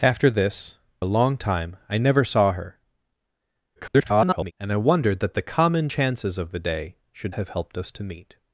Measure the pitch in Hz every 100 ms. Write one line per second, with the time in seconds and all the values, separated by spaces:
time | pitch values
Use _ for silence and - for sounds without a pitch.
0 | 127 120 139 107 98 - - - _ _
1 | 92 107 127 135 107 90 85 87 _ 104
2 | 131 139 123 113 98 92 - _ _ _
3 | _ _ _ _ _ _ _ _ - 135
4 | - 107 180 - 85 _ 101 104 117 175
5 | 113 98 101 - - - 165 165 151 -
6 | 135 127 101 90 82 87 85 80 76 -
7 | _ - 104 98 98 92 85 90 - -
8 | 101 82 80 _ _